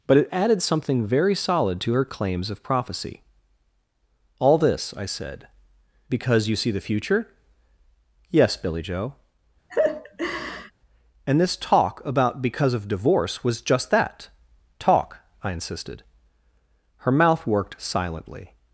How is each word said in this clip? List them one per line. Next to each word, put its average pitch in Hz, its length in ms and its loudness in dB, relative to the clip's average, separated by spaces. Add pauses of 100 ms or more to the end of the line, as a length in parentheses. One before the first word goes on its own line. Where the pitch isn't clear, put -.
But 139 100 8
it 143 140 4
added 190 320 2
something 135 440 0
very 156 280 2
solid 120 480 0
to 117 100 -2
her 131 120 2
claims 95 460 -4
of 101 120 -10
prophecy. - 600 -6 (1160)
"All 139 200 6
this," 151 360 0
I 101 120 -8
said. - 420 -12 (600)
"Because 113 400 2
you 110 80 0
see - 140 -2
the 98 100 -2
future?" 180 480 -2 (1000)
"Yes, 143 260 4
Billy 82 260 -4
Joe." 95 340 -6 (2000)
"And 139 140 4
this 175 160 0
talk - 480 0
about 131 380 0
because 127 320 0
of 104 140 -6
divorce 104 540 0
was 120 200 -2
just - 280 0
that, - 380 -2 (500)
talk?" - 400 0 (240)
I 98 100 -4
insisted. - 500 -10 (960)
Her 127 140 0
mouth 160 340 4
worked 101 340 -2
silently. 90 720 -6 (200)